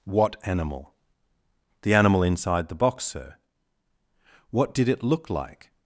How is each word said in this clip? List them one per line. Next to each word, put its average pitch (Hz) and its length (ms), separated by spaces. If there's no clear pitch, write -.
"What 104 300
animal?" 78 480
"The 104 100
animal 101 300
inside 87 460
the 82 120
box, - 240
sir." 65 300
"What 123 240
did 123 160
it 131 140
look 156 260
like?" 69 420